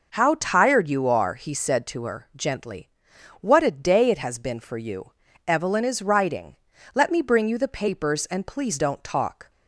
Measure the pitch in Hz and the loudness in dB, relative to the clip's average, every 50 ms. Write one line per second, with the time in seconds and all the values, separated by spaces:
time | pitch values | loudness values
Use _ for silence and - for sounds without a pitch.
0 | _ _ - 214 233 285 320 302 - - - 180 196 254 285 240 180 143 139 135 | _ _ -2 2 2 2 2 0 -4 0 4 4 6 6 6 4 2 0 -2 0
1 | 131 127 120 113 101 90 92 120 - 160 143 - - - 135 117 - - - 127 | 2 2 2 2 2 0 -4 -8 -10 -10 -8 -6 -2 0 0 0 -2 -4 -10 -8
2 | 117 110 95 117 - _ _ 135 - 156 135 - - 117 104 92 - _ _ _ | -8 -8 -8 -10 -14 _ _ -6 -4 -4 -4 -6 -10 -14 -14 -14 -16 _ _ _
3 | _ _ _ - - - - - - 196 269 330 330 254 151 139 135 180 180 214 | _ _ _ -20 -20 -20 -20 -10 2 4 4 6 6 2 -2 0 0 2 4 4
4 | 247 247 202 - - 127 120 120 - 131 117 117 - - 120 113 113 113 98 95 | 4 4 2 0 -4 -8 -8 -8 -8 -8 -8 -8 -8 -10 -10 -8 -6 -8 -8 -8
5 | - - _ _ _ _ _ _ _ - 165 156 170 185 202 220 233 247 254 - | -10 -14 _ _ _ _ _ _ _ -2 0 0 0 -2 -2 0 -2 -2 -4 -4
6 | 196 196 208 202 196 175 139 95 85 73 - _ _ _ _ _ - - _ 254 | 0 2 2 2 2 0 -4 -6 -10 -14 -20 _ _ _ _ _ -20 -6 _ 0
7 | 285 - 339 339 294 247 240 226 214 220 233 233 269 - - - 208 208 185 - | 2 2 2 -2 2 2 2 2 2 0 0 -2 -2 -4 -4 -4 -4 -4 -2 -2
8 | 156 147 151 151 - - 180 190 190 - - 285 285 233 156 135 156 143 139 - | -2 -2 -2 -2 -4 -6 -6 -6 -6 -6 -8 -6 -4 -4 -2 0 -2 -2 -2 -6
9 | _ - - 143 117 - - _ - _ _ _ _ | _ -4 -2 -2 -2 -2 -6 _ -20 _ _ _ _